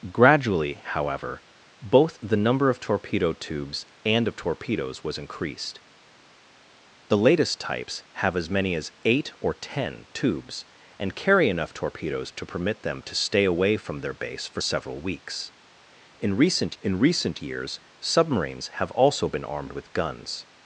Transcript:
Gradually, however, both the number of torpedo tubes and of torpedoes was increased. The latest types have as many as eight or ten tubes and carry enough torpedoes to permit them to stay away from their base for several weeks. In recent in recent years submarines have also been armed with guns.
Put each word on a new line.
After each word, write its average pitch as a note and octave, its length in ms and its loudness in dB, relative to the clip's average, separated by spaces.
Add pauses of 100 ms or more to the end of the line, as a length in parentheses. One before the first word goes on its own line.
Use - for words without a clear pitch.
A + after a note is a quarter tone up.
(100)
Gradually, G#2+ 720 6
however, C#2 600 -4 (360)
both C3 440 6
the G#2+ 140 2
number C3 340 4
of - 80 -2
torpedo F#2 540 0
tubes C#2+ 520 -6 (180)
and A2 240 2
of - 80 -4
torpedoes D#2 680 -4
was D#2 160 -6
increased. - 600 -8 (1300)
The G#2+ 80 6
latest C3+ 420 4
types - 440 -8 (100)
have F#2 220 -2
as E2+ 140 -2
many F#2+ 240 0
as D#2+ 180 -6 (140)
eight B2+ 340 2
or E2+ 140 -2
ten C#2+ 600 -8
tubes - 520 -4 (320)
and G2 160 -4
carry F#3+ 360 4
enough E2+ 220 -2
torpedoes C#2 600 -6
to - 160 -10
permit F#2 340 -4
them D2 220 -6
to - 120 -14
stay - 280 2
away F#2+ 340 4
from D2 240 -8
their C#2 120 -6
base - 340 -8
for - 160 -6
several C#2 400 -4
weeks. - 500 -8 (720)
In G2+ 160 0
recent B2 460 2
in F#2+ 160 0
recent A#2 440 2
years C2 380 -8 (200)
submarines F2+ 760 0
have - 180 -2
also C3 360 4
been D2 160 -2
armed C#2+ 280 -6
with - 220 -10
guns. C#2+ 520 -4 (200)